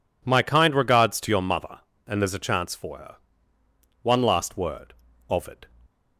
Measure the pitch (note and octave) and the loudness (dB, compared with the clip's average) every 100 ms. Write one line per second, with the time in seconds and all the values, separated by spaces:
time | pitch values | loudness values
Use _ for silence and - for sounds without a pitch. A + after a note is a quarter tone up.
0 | _ _ B2 B2+ - D3 D#3+ C#3 B2 A#2+ | _ _ 0 0 2 2 4 2 4 4
1 | A2+ - - G2+ F#2 E2+ - - _ _ | 4 0 -2 -2 0 -4 -6 -18 _ _
2 | - G#2 G2 G2 - F#2+ F2 - E2 C#2 | -6 -2 -2 -2 -4 -4 -4 -10 -12 -14
3 | - - _ _ _ _ _ _ _ _ | -18 -20 _ _ _ _ _ _ _ _
4 | A#2 B2 A#2 F2 - - E2+ B1 A#1+ - | 0 2 4 0 -2 -6 -6 -6 -18 -20
5 | _ _ _ F2+ - - - _ _ _ | _ _ _ -4 -4 -20 -20 _ _ _
6 | _ | _